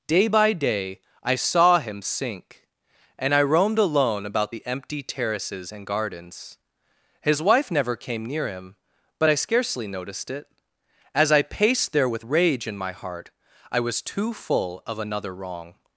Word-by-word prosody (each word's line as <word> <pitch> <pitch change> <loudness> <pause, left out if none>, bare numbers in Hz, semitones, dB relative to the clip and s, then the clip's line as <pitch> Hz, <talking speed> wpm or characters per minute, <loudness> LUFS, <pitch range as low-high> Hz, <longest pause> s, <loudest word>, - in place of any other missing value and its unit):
Day 180 +7 +5
by 215 0 +5
day 100 - -2 0.2
I 125 +1 +2
saw 175 +6 +6
him 105 -8 -8
sink, 105 0 -5 0.5
and 135 +2 0
I 145 0 +6
roamed 185 +10 +3
alone 135 - +2
about 105 +2 -2
the 115 +1 -11
empty 135 +3 -5
terraces 110 -8 -4
and 105 -2 -13
gardens. 100 -4 -6 0.7
His 150 0 +2
wife 225 - +4
never 135 -7 0
came 115 -1 -6
near 145 +7 -3
him, 95 +1 -11 0.4
but 155 0 +5
I 155 - +6
scarcely 150 - 0
noticed 95 +2 -7
it: 140 +3 -8 0.6
as 155 0 +5
I 150 -1 +8
paced 215 - +1
there 135 -4 +3
with 115 0 -6
rage 145 -2 +2
in 110 - -5
my 95 -1 -5
heart 90 -1 -10 0.4
I 120 - +2
was 120 -1 -1
too 210 - -3
full 90 - -2
of 115 - -5
another 105 -3 -5
wrong. 90 -2 -10
120 Hz, 165 wpm, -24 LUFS, 100-155 Hz, 0.7 s, I